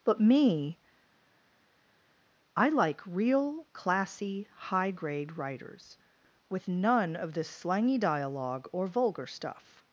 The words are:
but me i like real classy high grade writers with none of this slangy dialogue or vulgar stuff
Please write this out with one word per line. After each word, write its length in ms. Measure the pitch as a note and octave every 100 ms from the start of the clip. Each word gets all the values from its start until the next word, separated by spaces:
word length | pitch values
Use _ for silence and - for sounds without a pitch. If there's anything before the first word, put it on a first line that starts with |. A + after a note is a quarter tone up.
but 160 | - C4
me 600 | G#3+ C#4 C4+ D#3 C#3+ - _ _ _ _ _ _ _ _ _ _ _ _ _ _ _ _ _ -
i 120 | B3+
like 320 | D4+ E3 D3 G3
real 600 | F3 A#3 C4+ C#4+ D#4 D#4
classy 760 | - F#3 F#3 G3 - G3+ G3 G#3
high 380 | - - F#3 F#3+
grade 460 | F3+ D#3 D3 D3 D#3+
writers 600 | C#3 C3+ B2 - - - _ _ _ _ _
with 180 | F#3 -
none 480 | F3+ G3+ B3 F3 D#3+
of 160 | E3
this 180 | D#3+ D#3
slangy 480 | - E3+ F#3+ A#3+ C4
dialogue 680 | G3 D3 C#3 C#3 B2+ C3 -
or 140 | F3+ F#3+
vulgar 380 | G#3+ B3 D#3+ B2
stuff 540 | - C#3+ - - - _